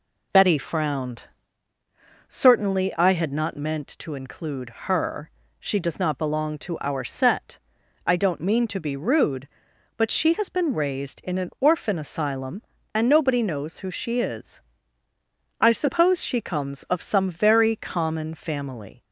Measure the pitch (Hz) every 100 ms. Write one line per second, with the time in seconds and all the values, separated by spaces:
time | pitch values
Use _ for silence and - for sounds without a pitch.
0 | _ _ _ 190 185 151 - 160 151 139
1 | 127 120 - _ _ _ _ _ _ _
2 | _ _ _ - 262 240 202 190 185 -
3 | 180 175 156 143 156 - 151 156 143 -
4 | - 139 131 - 156 139 120 - - 180
5 | 117 - 147 _ _ _ - 202 170 -
6 | 175 143 151 151 156 151 - 170 143 139
7 | 120 - 254 190 - - _ _ _ _
8 | - 175 190 - 180 226 240 190 151 139
9 | 170 311 196 131 139 _ _ _ _ _
10 | - - 311 339 403 370 339 175 143 135
11 | 139 - - 185 185 _ 285 320 - 175
12 | 147 - 147 135 131 175 _ _ _ 214
13 | 233 302 269 247 214 143 151 - 190 -
14 | - 240 180 113 - - _ _ _ _
15 | _ _ _ _ _ _ 233 226 277 -
16 | 359 370 - 240 - 160 139 139 - 175
17 | - 202 190 160 214 226 220 220 - 180
18 | 160 160 156 160 - 147 139 123 101 -
19 | _